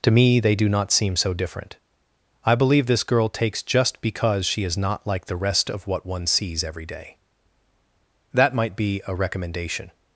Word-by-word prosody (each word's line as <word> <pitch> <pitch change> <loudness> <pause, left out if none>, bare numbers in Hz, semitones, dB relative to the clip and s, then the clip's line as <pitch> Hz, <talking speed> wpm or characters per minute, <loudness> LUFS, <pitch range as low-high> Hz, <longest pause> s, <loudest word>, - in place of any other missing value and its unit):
To 125 - +5
me 125 +1 +6
they 110 -2 +3
do 105 +1 +2
not 100 -1 -1
seem 100 -4 +4
so 95 +2 +2
different. - - -8 0.7
I 115 - +5
believe 135 +1 +3
this 120 -4 +2
girl 115 -3 +1
takes 110 -1 -3
just 130 0 +1
because 110 -4 -1
she 105 - 0
is 90 -1 -3
not 100 +1 -3
like 95 -3 -4
the 90 - -6
rest 95 0 +1
of 100 - -8
what 95 -1 -5
one 90 -1 -7
sees 85 0 +1
every 80 0 -10
day." - - -13 1.2
"That 130 +1 +4
might 115 -4 -2
be 100 -2 -3
a 95 - -4
recommendation. 90 -3 -5
100 Hz, 190 wpm, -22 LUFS, 90-115 Hz, 1.2 s, me